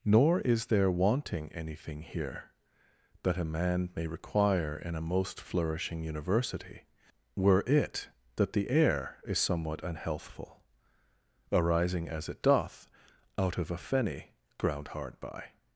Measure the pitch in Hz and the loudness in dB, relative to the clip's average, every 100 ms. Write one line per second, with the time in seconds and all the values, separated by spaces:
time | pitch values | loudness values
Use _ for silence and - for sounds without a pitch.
0 | 107 107 151 185 127 113 - 104 95 90 | 6 6 6 2 2 0 2 2 4 4
1 | 95 131 - 82 76 - 80 78 - 76 | 2 2 -2 -6 -6 -8 -8 -8 -8 -10
2 | 78 85 69 - - _ _ _ _ _ | -6 -6 -6 -8 -16 _ _ _ _ _
3 | _ _ 92 87 80 80 90 90 90 - | _ _ -2 0 -2 0 0 0 -2 -4
4 | 82 80 - 104 101 95 76 76 87 82 | -6 -6 -2 2 4 4 0 -4 -6 -4
5 | 82 92 95 - - 90 80 78 - 82 | 0 0 0 -6 -4 0 0 -2 -4 -4
6 | 80 78 82 107 127 - - - _ _ | -4 -4 0 0 0 -8 -10 -16 _ _
7 | _ _ _ - 98 95 - 143 95 - | _ _ _ 2 4 4 4 2 0 -6
8 | - _ _ - 101 104 - 143 139 73 | -12 _ _ 0 2 2 2 4 4 2
9 | 67 - - 92 - 85 80 78 87 82 | -4 -12 -6 -2 0 0 -2 -4 -6 -6
10 | - 78 - - - - _ _ _ _ | -4 -4 -6 -14 -14 -16 _ _ _ _
11 | _ _ _ _ _ 95 85 85 90 90 | _ _ _ _ _ 2 4 4 2 -2
12 | 82 80 - 76 131 131 85 - - _ | -4 -6 -6 0 4 4 2 -12 -20 _
13 | - _ _ - 95 90 80 85 - 135 | -20 _ _ -2 0 0 -4 -6 0 0
14 | 107 71 - _ _ - 87 71 76 76 | 0 -4 -12 _ _ -2 -2 -2 -6 -8
15 | 67 - - - - _ _ | -8 -8 -10 -10 -14 _ _